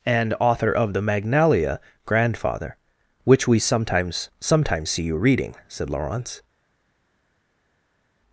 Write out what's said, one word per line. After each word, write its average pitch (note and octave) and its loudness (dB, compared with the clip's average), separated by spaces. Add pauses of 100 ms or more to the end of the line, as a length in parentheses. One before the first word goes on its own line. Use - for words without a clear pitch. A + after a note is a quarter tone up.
"And A#2 0
author A2+ 2
of G#2+ 0
the G2 -2
Magnalia, G#2 0 (280)
Grandfather, G#2 -2 (480)
which C3 6
we A#2 4
sometimes F#2 -2 (100)
sometimes A2+ 0
see - -4
you E2 -2
reading," G#2+ 0 (120)
said - -8
Laurence. D2+ -6 (1900)